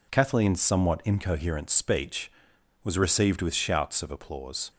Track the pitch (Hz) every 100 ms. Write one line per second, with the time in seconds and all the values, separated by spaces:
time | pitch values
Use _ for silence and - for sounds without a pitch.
0 | _ - 135 120 104 92 - 95 90 80
1 | - 101 95 80 85 76 - - - 90
2 | 69 - - _ _ _ _ _ 107 87
3 | 92 - 104 87 87 - - 80 71 -
4 | 71 71 - 69 65 67 -